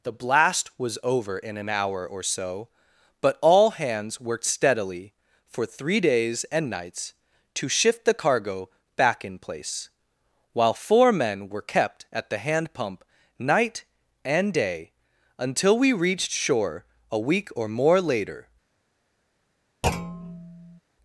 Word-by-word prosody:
The -, -, -6 dB
blast 130 Hz, +9 st, +3 dB
was 120 Hz, -3 st, -4 dB
over 120 Hz, -7 st, -1 dB
in 105 Hz, +1 st, -10 dB
an 105 Hz, 0 st, -8 dB
hour 100 Hz, -3 st, -2 dB
or 95 Hz, -2 st, -11 dB
so, 90 Hz, 0 st, -4 dB, 0.5 s
but 140 Hz, -, +2 dB
all 195 Hz, +7 st, +8 dB
hands 110 Hz, -, -5 dB
worked 115 Hz, -2 st, -5 dB
steadily 95 Hz, +1 st, 0 dB, 0.3 s
for -, -, -4 dB
three 175 Hz, +11 st, -1 dB
days 115 Hz, -, +2 dB
and 155 Hz, -2 st, -2 dB
nights 90 Hz, -5 st, -8 dB, 0.4 s
to -, -, -3 dB
shift 230 Hz, +1 st, +3 dB
the 230 Hz, -, +4 dB
cargo 105 Hz, -, -1 dB, 0.3 s
back -, -, +3 dB
in 95 Hz, -2 st, -11 dB
place, -, -, -8 dB, 0.6 s
while 115 Hz, -1 st, +3 dB
four 245 Hz, -, +5 dB
men 100 Hz, -, -2 dB
were 105 Hz, +1 st, -8 dB
kept -, -, -1 dB
at -, -, -6 dB
the -, -, -3 dB
hand 160 Hz, +2 st, -2 dB
pump 95 Hz, -3 st, -8 dB, 0.3 s
night 215 Hz, -, +1 dB, 0.4 s
and 200 Hz, +2 st, +1 dB
day 80 Hz, -3 st, -2 dB, 0.5 s
until 135 Hz, -, +3 dB
we 265 Hz, +1 st, +5 dB
reached 180 Hz, -3 st, 0 dB
shore -, -, -1 dB, 0.3 s
a 110 Hz, -, -1 dB
week 165 Hz, -, 0 dB
or 115 Hz, -2 st, -4 dB
more 145 Hz, -, +4 dB
later. 165 Hz, -, -4 dB
125 Hz, 135 wpm, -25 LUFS, -, 0.6 s, all